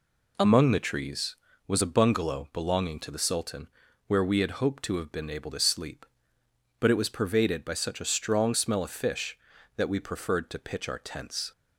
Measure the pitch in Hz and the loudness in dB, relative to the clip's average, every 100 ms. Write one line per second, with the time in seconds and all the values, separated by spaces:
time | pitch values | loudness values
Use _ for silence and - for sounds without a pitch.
0 | _ _ _ - 101 113 143 92 - 73 | _ _ _ 2 6 8 8 4 0 -4
1 | 69 69 - - _ _ - 95 92 98 | -4 -6 -8 -10 _ _ -2 0 2 4
2 | 113 101 80 69 71 85 82 92 90 76 | 4 4 -2 -4 -6 -6 0 0 0 -6
3 | - 76 - 85 - 71 80 _ _ _ | -10 -4 -2 -2 -4 -12 -14 _ _ _
4 | _ 101 95 101 92 - 135 139 - 90 | _ 2 4 2 0 0 -2 -2 -4 -4
5 | 78 80 78 76 76 69 - - 80 - | -4 -8 -6 -8 -8 0 0 0 -8 -12
6 | - _ _ _ _ _ _ _ 113 110 | -20 _ _ _ _ _ _ _ 4 4
7 | 113 - 98 110 110 85 73 82 - - | 0 -2 0 2 2 0 -4 -4 -6 -6
8 | - - - 107 113 120 - 104 85 - | -4 -2 0 2 2 0 0 -2 -2 -4
9 | 120 - - - _ - _ - 87 98 | -4 -2 -8 -10 _ -20 _ -4 -2 -2
10 | - 90 - 90 82 - - - - 64 | -4 -8 -2 -2 -2 -12 -8 -8 -6 -10
11 | - - - - - _ _ | -10 -12 -8 -8 -10 _ _